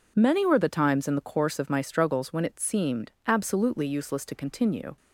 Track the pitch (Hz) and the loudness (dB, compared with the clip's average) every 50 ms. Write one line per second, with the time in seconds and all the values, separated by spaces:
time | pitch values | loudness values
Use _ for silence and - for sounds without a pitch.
0 | _ _ _ 208 220 254 320 392 403 370 320 240 170 151 - 160 147 143 139 139 | _ _ _ 4 4 6 4 4 4 4 4 4 4 0 0 2 2 4 2 2
1 | 143 147 143 143 _ - - 165 151 156 - - 139 - 143 135 131 - - - | 0 0 -2 -2 _ -4 -2 -2 -2 0 -2 -4 -4 -2 -2 -2 -2 -2 0 0
2 | 165 156 143 131 135 - - 160 165 - _ - - - - 208 180 143 123 113 | 0 2 0 -4 -4 -4 -4 -4 -4 -4 _ -6 -6 -2 -2 -2 0 -2 -2 -4
3 | 107 - _ _ _ - 226 220 196 - - 190 214 247 - 160 147 143 143 143 | -6 -10 _ _ _ 0 2 2 2 0 0 0 0 0 0 -2 -2 -2 -2 -4
4 | - - 139 139 - - - - 139 139 - - 240 220 160 92 - - - _ | -4 -4 -6 -6 -4 -8 -10 -8 -8 -8 -4 0 0 0 0 -2 -6 -12 -14 _
5 | _ _ | _ _